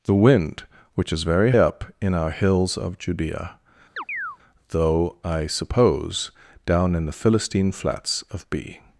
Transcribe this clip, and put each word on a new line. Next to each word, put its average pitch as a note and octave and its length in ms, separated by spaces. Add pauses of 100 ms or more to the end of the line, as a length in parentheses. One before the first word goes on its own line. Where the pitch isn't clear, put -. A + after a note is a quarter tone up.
The G2 100
wind, G2+ 480 (320)
which - 180
is D#2+ 100
very F2+ 320
up E2+ 300 (160)
in F#2 120
our D#2+ 180
hills F#2 460
of F#2 200
Judea, E2+ 640 (1080)
though, E2 560
I D#2+ 220
suppose, E2+ 840 (340)
down F2+ 300
in E2 100
the D2+ 140
Philistine G2+ 540
flats - 580
of - 180
B. - 320 (180)